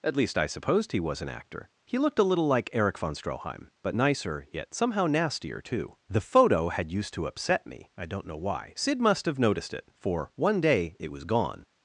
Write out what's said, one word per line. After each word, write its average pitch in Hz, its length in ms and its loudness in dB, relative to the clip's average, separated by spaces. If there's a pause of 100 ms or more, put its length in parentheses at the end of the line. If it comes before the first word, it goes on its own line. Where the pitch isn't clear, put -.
At 151 120 -2
least 131 220 2
I 78 100 2
supposed 180 440 -2
he 110 80 0
was 78 220 -2
an 69 80 -6
actor. - 400 -12 (160)
He - 120 -4
looked 285 220 2
a 214 40 6
little 180 240 4
like 127 260 2
Erich 104 240 2
von 78 160 -2
Stroheim, 65 560 -8 (140)
but 92 120 -2
nicer 101 600 0
yet - 220 -10
somehow 214 320 0
nastier 151 540 -2
too. - 360 -6 (120)
The 98 120 2
photo 98 480 4
had 82 240 -4
used 101 220 -4
to 82 120 -4
upset - 400 -2
me, - 300 -16
I 90 100 -10
don't 92 200 -8
know 80 100 -10
why. 78 400 -6
Sid 277 240 -2
must 214 260 4
have 147 120 0
noticed 110 340 2
it, - 140 -8 (100)
for 85 400 -2
one 190 240 2
day 104 400 2
it 78 120 -8
was 71 140 -10
gone. 82 400 0 (200)